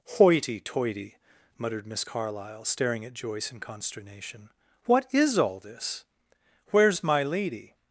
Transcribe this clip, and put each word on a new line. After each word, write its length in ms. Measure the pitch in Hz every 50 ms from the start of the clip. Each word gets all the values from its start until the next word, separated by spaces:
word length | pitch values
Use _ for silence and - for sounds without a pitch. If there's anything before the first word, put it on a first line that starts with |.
| _ - -
"Hoity 440 | - 208 180 170 151 - - 117 98
toity!" 580 | _ - - 135 123 117 101 101 98 104 _ _ _ _ _ _ _ _ _
muttered 280 | _ 117 117 113 107 104
Miss 200 | 110 110 - -
Carlyle, 640 | - - 117 113 110 104 101 98 107 110 110 117
staring 380 | - - - 131 123 117 110 107
at 120 | 123 123
Joyce 360 | - - 117 107 107 - -
in 80 | 127 110
consternation. 920 | - - 110 107 101 - - 110 98 101 101 101 - - - 107 104 104 _ _ _ _ _ _ _
"What 220 | - 240 262 254 _
is 280 | - 269 302 302 247 190
all 200 | 135 98 92 95
this? 460 | - 104 117 120 - - - - - _ _ _ _ _ _ _ _ _ _ _ _ _
Where's 340 | - 208 214 214 185 - -
my 200 | 156 151 143 139
lady?" 500 | 139 165 196 208 170 120 101 104 - _ _ _ _